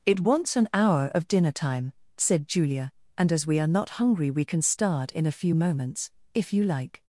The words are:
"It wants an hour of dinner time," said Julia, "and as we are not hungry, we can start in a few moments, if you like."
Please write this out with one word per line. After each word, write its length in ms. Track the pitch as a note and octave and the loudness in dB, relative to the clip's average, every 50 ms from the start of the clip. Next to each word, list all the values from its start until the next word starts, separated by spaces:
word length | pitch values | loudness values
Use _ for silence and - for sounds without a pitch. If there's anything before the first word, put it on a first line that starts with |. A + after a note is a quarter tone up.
| _ | _
"It 140 | G3 G3 F#3+ | 0 0 2
wants 360 | F3 G#3+ C4+ D#4+ F4 - - | 2 2 2 2 0 -2 0
an 120 | B3 A3+ - - | 0 0 2 2
hour 380 | G3 G#3+ G#3+ F3 C#3 C#3 C3+ - | 2 4 4 4 2 2 0 0
of 140 | F3 E3 | -2 -2
dinner 240 | _ G3+ F#3 F3 D#3 | _ 2 2 2 2
time," 420 | C#3+ - D#3 C#3 C3 B2+ B2+ C3+ _ - - - _ | 0 -2 -4 -2 -2 -2 -4 -6 _ -14 -20 -20 _
said 300 | - - - F#3+ D#3+ D3 | -4 0 0 0 0 0
Julia, 440 | - - F3+ D#3+ C#3+ C#3 C3+ C3 C3+ _ - - - _ | -2 0 0 0 0 0 -4 -6 -8 _ -18 -20 -14 _
"and 160 | - F#3 E3 E3 | 0 2 2 2
as 120 | D#3 D3 | 0 0
we 140 | D#3 D#3 D#3 | 0 0 2
are 80 | D#3 | 2
not 320 | D#3 E3+ G3 G#3+ - - - | 2 0 0 -2 -2 -4 0
hungry, 300 | A#3+ B3 A3+ F3 D3 C#3 | 2 2 2 2 0 -2
we 140 | C3+ D3+ D3 | 0 -2 -2
can 160 | - - D#3+ | 0 -2 -2
start 500 | D3+ - - - G#3+ G3 E3 C#3 C3 - | 0 -2 -2 0 0 0 0 -2 -4 -4
in 140 | - D#3+ D#3+ | -4 -2 -2
a 60 | D#3 | -2
few 240 | C#3+ - - F3 D#3+ | -2 -2 -2 0 2
moments, 560 | D#3+ E3+ F3+ D#3+ C3+ B2+ B2+ - - - - _ - - _ _ | 2 2 0 -2 -2 -4 -6 -8 -10 -12 -12 _ -20 -20 _ _
if 200 | A#3 G3 - G3+ | -4 -4 -2 -2
you 100 | G3+ G#3 | 0 0
like." 380 | G3 D#3 C3 B2+ - - - _ _ _ | 0 -2 -4 -6 -8 -12 -20 _ _ _